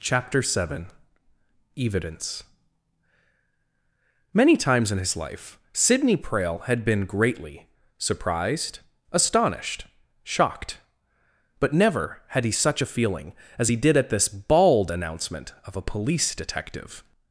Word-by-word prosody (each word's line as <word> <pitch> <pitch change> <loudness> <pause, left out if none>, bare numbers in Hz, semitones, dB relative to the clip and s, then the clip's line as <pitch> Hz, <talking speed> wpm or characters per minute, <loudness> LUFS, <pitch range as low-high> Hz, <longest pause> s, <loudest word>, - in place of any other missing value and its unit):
CHAPTER 125 +2 0
seven 95 - -2 0.9
EVIDENCE 95 - -5 1.9
Many 285 +9 +7
times 125 - +2
in 100 - -2
his 95 0 -1
life, - - -11
Sidney 245 -4 +5
Prale 90 - -4
had 120 -2 -1
been 105 -3 0
greatly 100 - -3 0.3
surprised, - - -3 0.3
astonished, - - +1 0.4
shocked. - - -2 0.8
But - - 0
never 210 +8 +1
had 130 -3 -1
he 110 - -1
such 150 +6 +2
a 140 - 0
feeling 115 -6 -4 0.2
as 120 -1 +2
he 120 - +3
did 150 +6 +3
at 135 -1 +3
this 105 -1 +3
bald 105 - +4
announcement 85 -2 -7
of 100 -1 -15
a 95 - -8
police 135 +9 -1
detective. - - -9
115 Hz, 120 wpm, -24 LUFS, 95-140 Hz, 1.9 s, Many